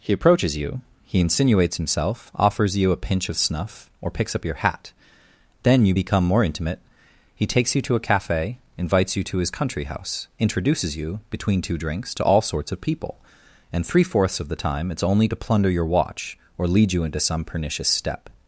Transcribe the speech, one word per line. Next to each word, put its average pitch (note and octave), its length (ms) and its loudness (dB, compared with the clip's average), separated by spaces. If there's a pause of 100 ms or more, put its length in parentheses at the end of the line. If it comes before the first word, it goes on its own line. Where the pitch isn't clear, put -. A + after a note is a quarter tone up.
He - 100 0
approaches E3+ 440 2
you, D2 240 -6 (240)
he - 140 0
insinuates F#2 580 2
himself; E2 560 -4
offers G2+ 420 2
you F#2+ 160 2
a E2+ 60 2
pinch - 320 -4
of E2+ 80 -6
snuff, - 540 -6 (100)
or - 80 -4
picks - 260 -4
up - 80 -2
your D#2 120 -4
hat. - 380 -2 (680)
Then B2 240 6
you F#2+ 80 4
become F#2 320 2
more F#2+ 220 2
intimate; D#2+ 340 -4 (560)
he A2 100 -2
takes - 300 0
you C#3 60 2
to A#2+ 160 0
a - 80 -2
cafe, F#2+ 540 0 (180)
invites F#2 400 0
you F#2+ 80 -2
to - 140 -4
his F2 120 -2
country B2 340 -4
house, - 440 -10 (100)
introduces G2 560 0
you, D#2+ 240 -6 (120)
between F#2+ 300 0
two E2+ 160 -4
drinks, D#2+ 380 -6
to - 80 -6
all G2+ 180 4
sorts - 300 -6
of F2+ 80 -4
people; - 400 -6 (540)
and E2+ 120 -2
three F3+ 200 4
fourths F#2+ 340 0
of D2 80 -6
the D#2 80 -4
time D2+ 340 -2
it's E2 140 -4
only G#2 240 4
to A2 80 -2
plunder G#2 340 2
your E2+ 180 0
watch - 520 -2 (180)
or F2 120 0
lead F#2+ 240 4
you F2 100 2
into D#2 160 -2
some D#2+ 240 -2
pernicious D2+ 460 -6
step. - 400 -6 (180)